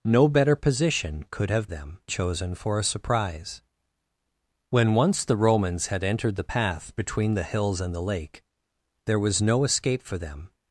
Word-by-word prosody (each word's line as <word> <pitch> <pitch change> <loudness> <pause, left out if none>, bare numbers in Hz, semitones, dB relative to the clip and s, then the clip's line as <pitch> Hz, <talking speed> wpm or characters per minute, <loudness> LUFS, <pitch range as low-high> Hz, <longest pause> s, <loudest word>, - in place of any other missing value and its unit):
No 120 +6 +6
better 145 0 +5
position 140 - 0
could 100 -1 -4
have 110 0 0
them 85 0 -13
chosen 90 -1 -3
for 105 +4 -3
a 105 - -1
surprise. 100 -5 -2 1.1
When 115 -3 +4
once 155 - +3
the 130 - +2
Romans 105 -6 +2
had 100 -1 -4
entered 105 +2 -1
the 100 - -7
path 100 -10 -3
between 110 0 -2
the 100 - -1
hills 100 +2 -2
and 90 -1 -5
the 85 - -6
lake 90 -5 -6 0.6
there 110 -1 +2
was 105 0 +1
no 115 +6 +3
escape 130 -2 +1
for 100 - -8
them. 85 0 -11
105 Hz, 170 wpm, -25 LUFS, 90-115 Hz, 1.1 s, No